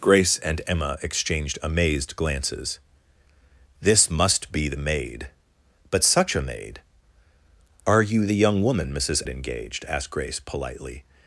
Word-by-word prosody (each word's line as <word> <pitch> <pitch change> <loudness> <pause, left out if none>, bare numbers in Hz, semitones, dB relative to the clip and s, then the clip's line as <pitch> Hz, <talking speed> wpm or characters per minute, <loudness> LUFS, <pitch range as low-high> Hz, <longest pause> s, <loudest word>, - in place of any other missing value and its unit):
Grace 95 -2 +6
and 80 +2 -4
Emma 75 -6 -3
exchanged 75 -3 -2
amazed 75 -3 -1
glances. 70 -4 -4 1.0
This 105 +4 +7
must 85 +4 +2
be 75 0 -2
the 70 0 -7
maid. 75 0 -4 0.6
But - - +1
such - - +6
a - - 0
maid! 65 -2 -11 1.0
"Are 110 +3 +6
you 110 0 +1
the 105 +1 0
young 105 -1 +3
woman 115 - 0
Missus 70 -1 0
Engaged?" 65 +1 -8
asked - - -5
Grace - - -5
politely. - - -10
80 Hz, 135 wpm, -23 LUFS, 70-100 Hz, 1.0 s, This